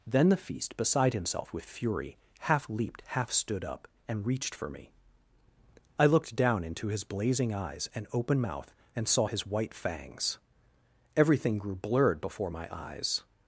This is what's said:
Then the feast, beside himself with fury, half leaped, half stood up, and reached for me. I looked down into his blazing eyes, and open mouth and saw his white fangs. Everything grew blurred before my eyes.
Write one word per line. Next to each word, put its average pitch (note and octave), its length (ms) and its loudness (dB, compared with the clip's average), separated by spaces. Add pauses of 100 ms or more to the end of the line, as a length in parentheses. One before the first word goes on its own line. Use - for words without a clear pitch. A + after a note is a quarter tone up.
Then C3 240 6
the G3 80 6
feast, - 400 -8
beside C3 360 4
himself F2 400 -4
with E2 100 -6
fury, D#2+ 540 -4 (220)
half D3 300 2
leaped, A2 380 -4
half - 240 -2
stood - 320 -2
up, C#2 240 -8 (200)
and G#2+ 200 -4
reached C3 280 -2
for - 140 -8
me. C#2 220 -14 (1080)
I D3 60 8
looked D3+ 300 4
down A#2 280 2
into E2 260 -4
his G2+ 140 -2
blazing A#2 500 0
eyes, F2 420 -6
and A2 180 -6
open C3 260 0
mouth E2+ 340 -4 (220)
and A2+ 140 -4
saw A2+ 180 2
his G#2 220 -4
white G#2 280 -4
fangs. - 640 -4 (800)
Everything C#3 420 4
grew G2 180 -4
blurred G#2+ 440 2
before F#2 300 -4
my E2 220 -8
eyes. - 500 -6 (260)